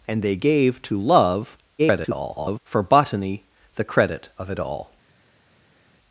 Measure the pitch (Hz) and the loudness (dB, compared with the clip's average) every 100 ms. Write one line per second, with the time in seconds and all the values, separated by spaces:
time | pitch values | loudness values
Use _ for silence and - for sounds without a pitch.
0 | - 110 101 98 143 151 127 123 - 101 | -4 -2 -2 0 2 2 2 0 -6 -4
1 | 110 170 92 95 117 - _ - 151 90 | 4 4 4 0 -6 -18 _ -2 2 2
2 | 80 67 69 - - 104 _ 110 95 143 | -2 -6 -8 -6 -6 -6 _ -2 4 4
3 | 143 104 95 101 _ _ _ - 107 - | 4 -4 -4 -8 _ _ _ -8 0 2
4 | 98 82 - - 95 92 69 71 - _ | 2 -2 -14 -14 -8 -6 -6 -8 -12 _
5 | _ _ _ _ _ _ _ _ _ _ | _ _ _ _ _ _ _ _ _ _
6 | _ | _